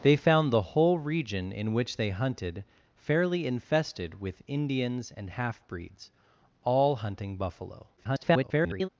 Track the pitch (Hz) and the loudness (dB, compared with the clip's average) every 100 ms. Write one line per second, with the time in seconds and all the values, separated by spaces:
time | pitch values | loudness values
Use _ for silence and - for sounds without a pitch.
0 | 139 147 - 160 151 113 92 151 170 175 | 6 4 6 4 6 2 2 2 4 2
1 | 147 165 113 98 92 104 107 110 123 - | -2 -4 -4 -4 -4 -4 0 0 -2 -2
2 | 107 92 131 123 90 85 - _ _ _ | -2 0 -2 -2 -6 -8 -14 _ _ _
3 | - 156 180 175 139 123 - 156 156 - | 0 2 2 0 -2 -4 0 0 0 -6
4 | 87 98 98 - - 143 147 131 123 123 | -8 -6 -8 -8 -6 -4 0 0 0 -4
5 | 117 - 98 90 120 - _ 87 87 - | -8 -12 -10 -4 -4 -6 _ -10 -10 -16
6 | - _ _ _ _ _ 123 131 143 127 | -20 _ _ _ _ _ 0 4 4 2
7 | 107 98 101 95 95 - 92 - - _ | -4 -6 -8 -4 -6 -6 -14 -14 -20 _
8 | 113 135 - 170 - 147 170 95 190 | -4 -2 2 2 4 0 0 -2 -4